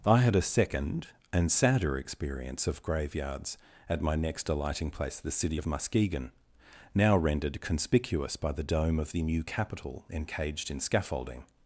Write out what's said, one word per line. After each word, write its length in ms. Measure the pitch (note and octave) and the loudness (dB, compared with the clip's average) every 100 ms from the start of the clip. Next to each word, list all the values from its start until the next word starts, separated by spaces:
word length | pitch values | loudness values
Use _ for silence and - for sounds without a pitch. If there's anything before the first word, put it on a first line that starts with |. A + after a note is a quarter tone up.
I 160 | G#2 A#2 | 6 6
had 140 | B2 | 8
a 60 | G2 | 4
second 680 | - - G#2 C#2 C#2+ E2 - _ _ | 4 2 2 0 -2 -4 -8 _ _
and 200 | F2 E2+ | 2 2
sadder 440 | - B2 C3 E2 | 4 4 4 0
experience 680 | C2+ - - C#2+ C2+ B1+ - | -2 -6 -6 -6 -6 -8 -4
of 160 | - D2 | -4 -4
graveyards 760 | - D#2+ D2+ D#2 C#2 C#2 - - - - - | -2 -2 -2 -4 -6 -6 -10 -14 -18 -20 -6
at 140 | E2 | -2
my 140 | D#2+ | 0
next 340 | D#2 D#2+ - - | 0 -2 -2 -2
alighting 400 | D2+ D2 D2+ D#2 | -2 -2 -4 -6
place, 300 | - C2+ - | -4 -6 -6
the 100 | - | -6
city 300 | - E2 | -2 -2
of 100 | D#2 | -2
Muskegon, 680 | D#2 D2 - A2+ G#2 D2+ B1+ _ _ _ - - - | -2 -4 -2 0 2 0 -6 _ _ _ -20 -20 -4
now 240 | G2 G#2+ G2 | 2 6 6
rendered 460 | D#2 D2+ D2 C#2+ | 6 2 0 -4
conspicuous 760 | - D#2 - B2+ - E2 C2+ - | -2 -2 4 2 2 -2 -2 -4
by 160 | D#2 | -4
the 100 | C#2+ | -2
dome 360 | D2 D#2+ D#2+ D#2+ | 0 2 4 2
of 140 | D2 | 0
the 100 | F2 | -2
new 200 | D#2+ E2 | 0 0
capitol 600 | D#2+ - G#2+ - D2 C2 - | 0 -4 -4 -6 -10 -12 -8
encaged 580 | D#2+ D2+ - D2+ D2+ - | -8 -6 -4 -4 -4 -6
in 100 | C#2+ | -6
scaffolding. 680 | - G#2+ - C#2 B1+ B1 - _ | 0 0 0 -6 -6 -12 -16 _